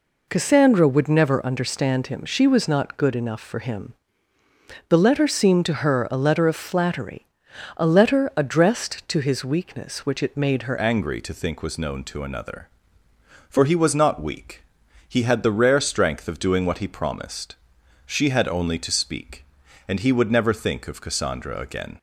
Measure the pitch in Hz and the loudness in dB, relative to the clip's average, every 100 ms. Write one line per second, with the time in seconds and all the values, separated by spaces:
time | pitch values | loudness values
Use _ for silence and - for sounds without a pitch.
0 | _ _ _ 185 - 285 269 202 156 135 | _ _ _ -6 4 6 6 6 4 4
1 | 151 156 147 135 123 127 127 - 135 131 | 2 2 4 0 -2 -4 -6 -2 0 0
2 | 127 131 - - 269 254 - 143 - - | -4 -10 -8 2 4 4 2 -2 -2 -2
3 | 139 120 117 110 - - 123 104 - - | -2 0 -4 -8 -8 -8 -6 -8 -10 -18
4 | _ _ _ _ _ _ _ - _ 170 | _ _ _ _ _ _ _ -20 _ 4
5 | 208 285 302 - 202 180 165 131 147 127 | 4 4 0 4 4 4 2 0 0 0
6 | 117 131 143 156 165 156 - 180 175 156 | 0 0 2 2 2 0 -4 -2 -2 -4
7 | 95 - _ _ _ - - - 165 175 | -10 -12 _ _ _ -20 -16 -2 4 6
8 | 226 277 269 - 135 160 175 240 - - | 6 2 0 -2 0 4 4 2 -8 -12
9 | - 165 131 131 127 160 - - - - | -6 -4 -2 -4 -2 -4 -4 -12 -12 -8
10 | - 135 139 - 143 131 117 127 113 117 | -6 -4 -4 -2 0 0 -2 -2 0 0
11 | 73 58 - - 85 73 82 - 78 67 | -2 -6 -8 -6 -6 -6 -8 -6 -6 -6
12 | 67 73 69 62 53 - - _ _ _ | -8 -10 -8 -8 -10 -14 -18 _ _ _
13 | _ _ _ - _ - 139 170 160 143 | _ _ _ -20 _ 2 2 4 2 4
14 | 151 - 76 - - - _ _ _ _ | 2 0 -8 -8 -14 -20 _ _ _ _
15 | _ 127 117 120 113 104 123 143 135 - | _ -2 2 2 2 2 2 2 0 0
16 | 87 73 - 80 95 92 90 85 95 - | 0 0 -10 -4 0 0 0 -4 -8 -6
17 | 76 50 - - - - _ _ _ _ | -6 -6 -12 -14 -14 -18 _ _ _ _
18 | - - 147 131 - 87 85 82 - - | -8 -2 0 0 0 -2 -2 -4 -4 -4
19 | - 76 - - _ _ _ - - 98 | -4 -8 -12 -20 _ _ _ -20 -6 -2
20 | 127 120 110 117 110 104 98 65 - 73 | 0 2 4 2 2 0 -4 -6 -10 -14
21 | - - 69 64 69 50 67 57 50 50 | -8 -6 -6 -6 -8 -10 -10 -10 -12 -14